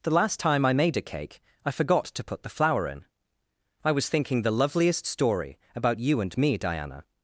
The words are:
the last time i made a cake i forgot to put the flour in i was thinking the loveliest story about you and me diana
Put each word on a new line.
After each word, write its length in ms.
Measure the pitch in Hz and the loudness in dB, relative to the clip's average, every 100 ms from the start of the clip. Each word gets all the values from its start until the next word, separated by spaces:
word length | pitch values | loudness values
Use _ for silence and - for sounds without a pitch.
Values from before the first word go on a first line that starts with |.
the 60 | - | 2
last 300 | 160 208 - | 2 2 0
time 260 | 160 143 | 2 4
i 80 | 135 | 4
made 240 | 131 170 117 | 4 2 0
a 40 | |
cake 400 | - 76 76 - _ _ | -6 -10 -10 -14 _ _
i 60 | 143 | -8
forgot 360 | - 147 180 | -4 2 2
to 180 | - - | 0 -10
put 180 | - - | -8 -10
the 80 | - | -10
flour 380 | - 156 123 80 | 0 2 2 -2
in 180 | 71 - _ _ _ _ _ _ _ | -6 -14 _ _ _ _ _ _ _
i 80 | 156 | 0
was 160 | 143 - | 0 0
thinking 340 | 156 135 127 | -2 0 0
the 80 | 110 | 0
loveliest 540 | 110 139 170 170 170 - | 2 0 2 0 0 -6
story 520 | - 127 98 69 - _ 123 | 0 0 0 -4 -12 _ -2
about 240 | 117 113 | -2 0
you 220 | 127 139 | 0 0
and 140 | 95 127 | 0 0
me 180 | 147 104 | 0 0
diana 480 | 92 82 73 67 - _ | -2 -4 -8 -12 -20 _